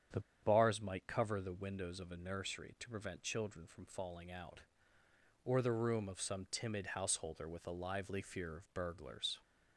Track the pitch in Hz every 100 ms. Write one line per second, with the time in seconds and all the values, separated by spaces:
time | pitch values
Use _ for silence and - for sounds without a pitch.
0 | _ 98 - _ - 107 113 104 101 92
1 | - - 107 104 95 90 98 98 87 90
2 | 87 87 87 98 95 - - - - 110
3 | 98 85 - 117 104 85 82 - 90 -
4 | 90 87 87 90 82 - - _ _ -
5 | - _ - _ - 127 123 113 117 113
6 | 98 95 - 95 92 - 117 104 95 98
7 | 95 - 80 78 80 85 - 87 90 98
8 | 95 98 - 98 85 80 - - 87 87
9 | 65 55 - - - _ _